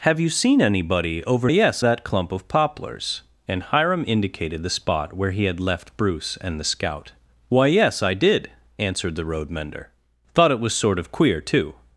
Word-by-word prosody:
"Have 160 0 +3
you 165 0 +1
seen 250 - +4
anybody 85 -3 0
over 125 +1 +2
yes 185 - +4
that 120 -1 +2
clump 95 -3 -3
of 95 0 -7
poplars?" 150 - -2 0.3
and 90 -1 -3
Hiram 155 - +2
indicated 95 -7 -2
the 90 - -5
spot 90 - -2
where 95 +1 -2
he 100 +2 -1
had 90 -2 -2
left 90 -2 -4
Bruce 95 -8 -2
and 80 -4 -6
the - - -9
Scout. - - -3 0.4
"Why, 130 +1 +5
yes, 185 - +4
I 95 -2 +2
did," 95 - +2 0.3
answered 95 -4 -3
the 85 0 -5
road 80 -2 -6
mender. 75 -2 -9 0.5
"Thought 170 -2 +7
it 130 - +1
was 115 -1 -1
sort 105 -5 +1
of 85 - -7
queer, - - +2
too. - - 0
95 Hz, 190 wpm, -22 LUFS, 85-130 Hz, 0.5 s, Thought